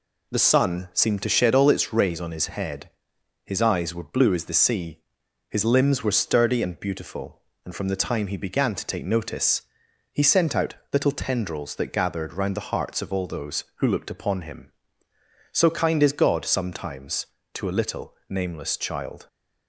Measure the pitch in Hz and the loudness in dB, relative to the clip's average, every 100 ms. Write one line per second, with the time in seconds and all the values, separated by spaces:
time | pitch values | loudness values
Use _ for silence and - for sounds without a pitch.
0 | _ _ _ 117 - 147 107 87 92 - | _ _ _ 0 4 4 2 -2 -4 -2
1 | 113 104 107 - 120 131 143 - - 110 | 0 0 0 2 4 6 6 4 2 2
2 | 98 82 85 80 - - 87 71 - _ | 2 0 -6 -4 -6 -4 -4 -6 -12 _
3 | _ _ _ _ - 98 113 92 85 87 | _ _ _ _ -6 0 2 2 0 -6
4 | 85 127 123 90 - 82 - 107 85 78 | -6 2 4 4 0 0 2 0 -4 -10
5 | _ _ _ _ _ 107 107 127 139 135 | _ _ _ _ _ 0 4 4 4 2
6 | 107 - - 120 117 123 90 85 101 92 | 2 0 2 4 4 2 -2 -4 -4 -4
7 | 87 - 69 - _ _ 92 - 95 95 | -6 -10 -10 -14 _ _ -14 -4 -2 0
8 | - 113 98 95 95 - 135 101 - 90 | 0 0 -2 -4 -2 0 0 -2 -6 -6
9 | 78 113 - 76 - - _ _ _ _ | 0 0 0 -4 -2 -2 _ _ _ _
10 | _ - 147 190 165 104 82 - _ 139 | _ 0 2 2 2 0 0 -4 _ 0
11 | 147 - - 123 92 78 71 - 67 104 | 2 0 -2 -2 -2 -4 -6 -4 -2 0
12 | 92 80 78 82 98 98 - 98 76 - | 0 -2 -6 -2 -2 -2 -2 -2 -2 -6
13 | 87 95 90 85 73 - - _ 127 90 | -2 -2 -2 -6 -6 -8 -10 _ 0 0
14 | - 92 107 95 78 67 65 _ _ _ | -2 -4 -2 -2 -4 -12 -16 _ _ _
15 | _ _ _ _ _ - 165 165 160 160 | _ _ _ _ _ 2 2 2 0 4
16 | 143 143 147 85 - - 90 87 87 69 | 4 4 2 2 -2 -2 -2 -6 -8 -10
17 | 69 - - _ _ - 98 95 107 67 | -8 -8 -8 _ _ -6 -2 0 -2 -6
18 | 64 _ _ 95 90 80 76 - - 73 | -12 _ _ -4 -4 -4 -6 -6 -4 -4
19 | 67 69 - _ _ _ | -6 -12 -20 _ _ _